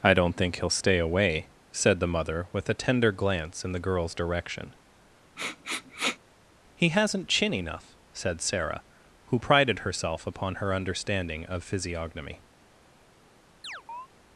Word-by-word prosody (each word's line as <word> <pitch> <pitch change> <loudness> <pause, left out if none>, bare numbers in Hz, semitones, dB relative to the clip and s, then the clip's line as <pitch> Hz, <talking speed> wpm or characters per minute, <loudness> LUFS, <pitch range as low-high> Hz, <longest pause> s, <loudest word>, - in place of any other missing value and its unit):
"I 95 -1 +10
don't 90 -2 +3
think 90 -3 0
he'll - - -2
stay 95 -2 +5
away," 85 0 +2 0.2
said - - +4
the 90 - +1
mother, 85 +1 -2
with 100 0 -4
a - - +4
tender 120 0 +3
glance 95 -3 -2
in 90 - -5
the 90 - -3
girl's 85 -2 -2
direction. 85 0 -4 2.0
"He 170 - +5
hasn't 205 0 +2
chin 210 -1 +4
enough," 80 -3 -6 0.2
said - - -4
Sarah, - - -1 0.4
who 125 - +1
prided 125 -4 +5
herself - - -3
upon 95 -1 -5
her 100 -3 -2
understanding 95 -3 -3
of 90 -1 -7
physiognomy. 85 -4 -6
95 Hz, 130 wpm, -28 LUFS, 85-105 Hz, 2.0 s, I